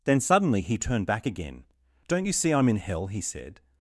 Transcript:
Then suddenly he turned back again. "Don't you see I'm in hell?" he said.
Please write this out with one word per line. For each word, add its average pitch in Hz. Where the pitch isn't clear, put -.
Then 139
suddenly 165
he 110
turned 107
back 107
again. 76
"Don't 180
you 196
see 165
I'm 135
in 110
hell?" 92
he 98
said. -